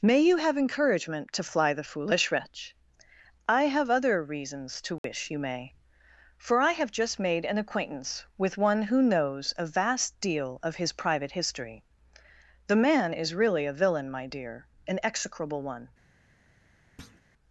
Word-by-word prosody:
May 245 +7 +7
you 350 +3 +7
have 315 -3 +1
encouragement 250 - 0
to 190 - -1
fly 155 -3 +2
the 150 - -7
foolish 155 +4 +1
wretch! 470 0 -4 0.7
I 250 +6 +5
have 290 -3 +1
other 245 -8 +3
reasons 140 -3 -8
to 175 - -5
wish 155 - -7
you 155 - -5
may: 130 -2 -7 0.6
for 240 0 +2
I 300 +5 +6
have 310 -6 -2
just 225 +2 -2
made 170 -4 0
an 205 +6 0
acquaintance 185 - -5
with 190 -2 -1
one 210 +1 +3
who 250 +5 +3
knows 145 - +2
a 170 - -2
vast 190 +11 0
deal 145 - -3
of 165 0 -4
his 170 -4 -1
private 150 -5 -2
history. 125 - -4 0.8
The 205 - +3
man 260 - +4
is 165 0 -3
really 215 -8 +2
a 145 - -3
villain, 155 -4 +1
my 130 0 -8
dear! 125 -2 -12 0.2
an 190 0 -2
execrable 155 -9 -3
one! 125 -2 -10
170 Hz, 160 wpm, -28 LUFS, 145-230 Hz, 0.8 s, May